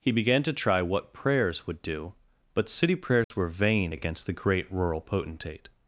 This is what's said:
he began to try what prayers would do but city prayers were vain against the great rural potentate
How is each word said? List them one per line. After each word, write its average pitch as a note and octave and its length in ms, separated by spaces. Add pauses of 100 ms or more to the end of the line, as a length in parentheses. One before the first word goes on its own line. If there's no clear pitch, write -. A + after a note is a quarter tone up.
he C3 80
began A#2 320
to D3+ 100
try F#2+ 280
what F2+ 320
prayers B2 540
would E2 160
do D#2+ 320 (400)
but A2 120
city E3+ 280
prayers B2 400
were F#2 120
vain F#2+ 460
against E2 360
the F#2+ 60
great F#2 380
rural F2 300
potentate D#2+ 680 (180)